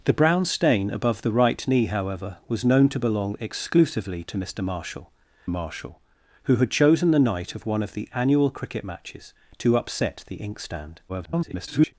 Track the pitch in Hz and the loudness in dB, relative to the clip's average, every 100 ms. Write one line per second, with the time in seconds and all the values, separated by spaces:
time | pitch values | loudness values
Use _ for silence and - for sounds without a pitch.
0 | - - 156 175 185 - 160 110 101 107 | 0 4 4 4 -2 0 2 2 0 0
1 | 120 110 120 113 120 - - 131 107 104 | -2 0 -2 2 2 2 0 0 0 -2
2 | 95 95 98 92 _ 113 120 131 139 - | -4 -6 -10 -12 _ 0 4 6 4 2
3 | 113 104 101 104 107 - - 170 160 - | -2 -2 -4 -6 -8 -10 0 2 4 0
4 | 95 87 - 101 90 - 95 87 - - | -6 -8 -6 -6 -6 -6 -4 -4 -8 -14
5 | - _ _ _ - 87 80 - - - | -16 _ _ _ -6 -6 -6 -10 -14 -16
6 | _ _ _ _ - 117 123 - 147 160 | _ _ _ _ 0 2 2 4 4 6
7 | 170 151 127 90 90 110 110 107 104 - | 4 4 4 0 -6 -8 -4 -2 -2 -6
8 | - 123 131 143 143 - 127 120 98 87 | -8 -2 2 4 2 -2 -8 -8 -8 -12
9 | - - - _ _ _ 123 117 - - | -14 -18 -20 _ _ _ 2 2 0 -4
10 | 110 - - - 104 - - 80 76 82 | -4 -4 -12 -10 -8 -10 -10 -10 -10 -16
11 | _ 92 87 170 - 87 - 131 - | _ -8 -4 -4 -4 -8 -4 0 2